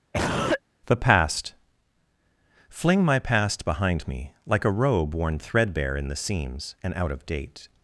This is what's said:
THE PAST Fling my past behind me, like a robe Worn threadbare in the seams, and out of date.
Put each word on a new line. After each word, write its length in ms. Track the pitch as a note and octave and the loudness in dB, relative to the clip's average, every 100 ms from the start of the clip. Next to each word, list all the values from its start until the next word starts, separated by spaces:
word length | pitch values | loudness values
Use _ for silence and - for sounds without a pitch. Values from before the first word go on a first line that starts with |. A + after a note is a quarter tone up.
| _ - - - - - _ _ - | _ -2 0 0 0 -2 _ _ -2
THE 100 | A#2+ | 0
PAST 580 | B2+ G2 D#2 - - _ _ _ _ _ _ _ _ _ _ _ _ | 4 4 4 -2 -10 _ _ _ _ _ _ _ _ _ _ _ _
Fling 380 | - E3 F#3+ F3 | 0 2 4 4
my 120 | C3+ | 2
past 460 | - A2+ G#2 - | 2 0 0 -2
behind 420 | - E2 G2 E2+ - | -4 0 0 0 -2
me, 260 | C2 C#2+ _ | -8 -10 _
like 200 | - G#2 | -2 2
a 60 | A2 | 2
robe 440 | G2 C#3 G#2 D2+ | 2 2 2 0
Worn 240 | E2 E2 D#2 | -2 -2 -2
threadbare 580 | - A#2 A2 D#2 C#2 C#2 | 0 0 2 0 -2 -2
in 120 | C#2 | -4
the 80 | C#2+ | -6
seams, 580 | - F#2+ C2+ C2+ - - | -4 -4 -4 -8 -12 -8
and 100 | F#2 | -8
out 180 | - F2 | -4 -4
of 140 | C#2 | -4
date. 440 | - D2+ - - - _ | -6 -6 -8 -16 -20 _